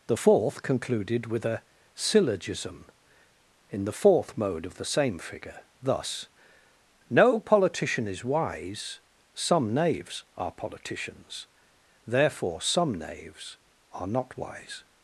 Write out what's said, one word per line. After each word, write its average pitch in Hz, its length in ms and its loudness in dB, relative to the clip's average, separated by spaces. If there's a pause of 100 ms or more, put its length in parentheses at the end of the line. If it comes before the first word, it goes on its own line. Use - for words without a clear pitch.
The 117 100 2
Fourth 135 480 4
concluded 117 640 0
with 113 200 -4
a 113 160 -2 (320)
Syllogism 101 920 0 (840)
in 98 140 -4
the 104 80 -2
fourth 165 460 4
Mode 92 280 -2
of 90 100 -12
the - 100 -10
same 127 340 0
Figure, - 480 -14 (160)
thus; - 460 -4 (840)
No 220 280 8
Politician 175 680 2
is 95 180 -6
wise: 107 760 -4 (340)
some 123 400 2
Knaves 143 500 -2 (120)
are 85 140 -4
Politicians, - 960 -10 (600)
Therefore 117 540 2
some 165 340 0
Knaves 78 640 -12 (340)
are - 160 -8
not 127 300 -2
wise. - 480 -12 (180)